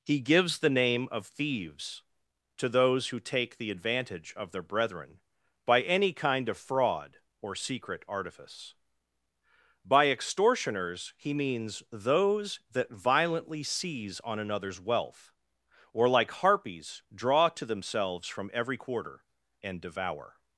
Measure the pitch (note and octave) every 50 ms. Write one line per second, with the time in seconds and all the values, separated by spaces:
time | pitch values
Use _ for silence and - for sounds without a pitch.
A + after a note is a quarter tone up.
0 | _ - D3 C#3+ A#2 A#2+ D#3 F3+ F#3 E3 D3 - - D3+ C3+ B2+ B2 A#2+ A#2+ A#2+
1 | B2+ B2+ - A2 F#2+ - _ - D3 D3+ C3+ A2 F2 D#2 D2+ D2 - - - -
2 | _ _ _ _ _ _ _ _ _ _ _ - - B2 A#2 B2+ B2+ C3 B2+ C3
3 | B2 - B2+ A#2 _ - - B2+ A#2+ A#2 - _ A#2 G#2+ G2 F2 E2+ A2+ A#2+ B2+
4 | B2 - G2 E2+ D#2 - - G2+ G#2 F2 - F#2+ E2+ - G2 G#2+ A#2 A2 F#2 E2
5 | C#2 - - - _ _ _ _ _ _ _ _ _ - A#2+ B2 A2+ D#3+ F3+ F#3+
6 | G3+ F#3+ D#3+ - - C#3+ C3 C3 B2+ A2 G2 - - - C3 C3+ B2+ A2 F2 D#2
7 | C#2+ C#2+ _ - _ _ _ _ - G2+ F#2+ - - - C3 A2+ - - F2+ D#2+
8 | - - G#2 G2 F#2 E2+ - - C#2 - - - - - - _ _ _ _ _
9 | _ _ _ _ _ _ _ _ _ _ _ _ _ _ _ _ _ F#2 C3 C#3+
10 | D3 C#3+ C3 - - - - - G3+ A#3 B3+ A#3 - C#3 G#2+ G2 F2+ F2 F2+ F2
11 | - - _ _ - D3 C#3+ D3 C#3+ C3+ B2+ A#2 A2 G#2+ G2+ - - _ - G#2+
12 | G2 B2 C#3+ F3 G3 G3+ G#3 G#3 G#3 G3 - - _ _ - B2+ A#2+ - A#2+ G2
13 | - B2 C3 D3 E3 E3+ E3 D#3+ - - D#3+ D3+ C#3+ - - - - F3+ D3+ A#2+
14 | G#2+ G2 F2+ - - A#2 A2 G#2+ G#2+ G#2 G#2 G2+ F#2+ G2 F2+ F#2 F2+ G#2 A#2+ G#2+
15 | D#2 B1+ - - - _ _ _ _ _ _ _ _ _ _ - - _ _ A2
16 | A#2+ B2 B2+ A#2+ A2+ - - - - F#3+ G3+ G3 _ A2+ F2 D#2+ D2+ - - -
17 | _ _ G#2+ F#2+ A2 B2+ C#3 D#3 E3+ E3 - - D3 A2+ A2 G2 F#2 - - A2
18 | G2 F#2+ F2+ F2 - - - - G2 G2 - A#2+ A#2+ B2 C3 A#2 - - B2 A2
19 | D#2 D2+ C2+ C2 _ _ _ _ _ _ _ _ - G2 F#2 F2 F2 F2+ E2 F#2+
20 | F#2 F2+ D#2 D2 A#1+ - _ _ _ _ _